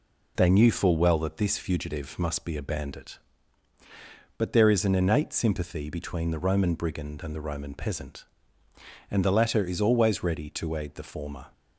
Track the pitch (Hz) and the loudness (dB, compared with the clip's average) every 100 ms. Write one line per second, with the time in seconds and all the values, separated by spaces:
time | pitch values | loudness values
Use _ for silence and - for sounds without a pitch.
0 | _ _ _ - 90 95 117 - 95 80 | _ _ _ 2 4 6 6 4 2 4
1 | 87 82 78 - 104 - - 90 78 76 | 4 2 -2 -2 -4 -4 -2 -2 -2 -6
2 | 69 - 85 - - 76 69 76 71 - | -8 -4 -4 -4 -6 -6 -4 -6 -6 -10
3 | - - _ _ _ _ _ _ - - | -16 -20 _ _ _ _ _ _ -20 -20
4 | - - _ _ 113 117 110 101 101 95 | -20 -20 _ _ 2 6 6 6 2 2
5 | 92 113 - - 113 95 87 80 76 82 | 4 2 0 -2 0 0 -4 -6 -6 -6
6 | - 85 85 80 92 98 90 82 85 76 | -6 -4 -2 0 0 2 2 0 -4 -4
7 | 73 76 78 78 76 71 71 71 110 95 | -8 -8 -8 -6 -6 -6 -8 -6 -6 -6
8 | 69 - - _ _ _ _ _ - - | -10 -16 -20 _ _ _ _ _ -20 -20
9 | - 101 95 101 113 110 90 87 104 120 | -4 0 2 2 2 0 0 0 0 2
10 | 113 98 90 78 78 - 80 80 76 - | 2 2 -2 -4 -6 -8 -6 -6 -6 -12
11 | 73 78 73 69 - _ _ | -12 -10 -10 -10 -14 _ _